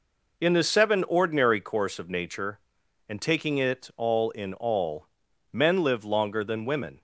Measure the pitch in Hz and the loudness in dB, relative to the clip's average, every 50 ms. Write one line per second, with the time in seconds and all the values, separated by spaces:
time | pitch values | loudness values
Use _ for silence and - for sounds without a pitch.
0 | _ _ _ _ _ _ _ _ 165 175 175 170 156 - - 208 214 214 214 190 | _ _ _ _ _ _ _ _ 2 4 4 4 2 4 4 4 4 6 4 0
1 | 175 - 170 170 185 175 151 147 127 120 110 101 - - - 107 101 92 - - | 0 0 2 2 2 2 2 4 4 4 4 2 -2 -4 -2 -2 -2 -2 -4 -8
2 | 90 85 90 90 87 85 - - 98 101 104 _ _ _ _ _ _ _ _ _ | -8 -6 -4 -6 -6 -6 -8 -8 -8 -8 -8 _ _ _ _ _ _ _ _ _
3 | _ - 107 104 - 151 165 151 - 156 147 139 131 127 127 - - - _ - | _ -12 -10 -6 -2 -2 -2 0 0 -2 -2 0 0 0 -2 -4 -8 -20 _ -4
4 | 117 117 113 113 113 - - 110 101 95 95 - - 117 110 98 87 80 76 - | 0 0 2 2 0 -2 -4 -6 -8 -8 -8 -6 -2 0 0 0 0 -2 -4 -8
5 | - _ _ _ _ _ _ _ _ _ - 110 143 165 185 190 165 139 127 110 | -12 _ _ _ _ _ _ _ _ _ -2 2 2 2 4 2 2 2 0 0
6 | 104 104 104 107 107 104 101 110 104 104 110 110 110 123 151 147 95 73 69 - | -2 -2 0 0 0 0 -2 -4 -4 -2 -4 -4 -4 -4 -4 -4 -4 -8 -10 -16